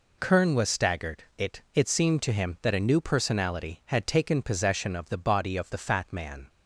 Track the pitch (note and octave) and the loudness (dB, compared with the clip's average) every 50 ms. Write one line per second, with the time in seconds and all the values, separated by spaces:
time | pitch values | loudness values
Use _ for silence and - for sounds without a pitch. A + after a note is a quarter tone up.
0 | _ _ _ _ - - F#3 F#3 F#3 F3 D3 A#2+ A2 - - - - F#2 F2 D#2+ | _ _ _ _ 2 4 4 4 4 4 2 2 2 0 0 0 2 0 0 -2
1 | - D#2+ D2+ - - _ _ - G2 F#2+ - - _ _ _ D3+ C3+ - - - | -6 -10 -10 -12 -18 _ _ -6 -4 -4 -4 -12 _ _ _ 2 2 2 2 2
2 | E3 E3 D#3+ D3 - - G#2+ G2+ F#2 F2+ F2 - - A#2+ G2+ F#2 G2 A2+ C#3+ E3 | 2 2 2 0 0 -2 0 0 -2 -2 -4 -2 -2 0 0 2 2 4 2 2
3 | - - D3 C3 - - A#2 G#2 F#2 F2+ F2 E2 D#2 D#2+ D#2+ _ _ - C#3 A#2 | 2 0 0 0 0 0 0 0 0 -2 -2 -4 -8 -8 -12 _ _ -2 -2 -2
4 | - - - D#3+ D#3 - E3 C#3 - - G#2+ F2 G#2+ G2 F#2+ - - G#2+ F2+ E2+ | -2 2 0 0 2 2 -2 -2 0 -2 -2 0 2 0 0 0 -2 -4 -6 -6
5 | D#2+ - A2+ F#2+ F2 A2+ G#2 G2+ F#2 F#2+ F#2 F2+ F2 - - - - - A2 F#2+ | -6 -6 -8 -4 0 0 0 2 0 -2 -4 -4 -4 -6 -8 -10 -4 -2 -2 -2
6 | F#2 _ - F2+ D#2+ D2 C#2+ C2+ C2+ - _ _ _ | -2 _ -8 -8 -8 -10 -12 -16 -18 -20 _ _ _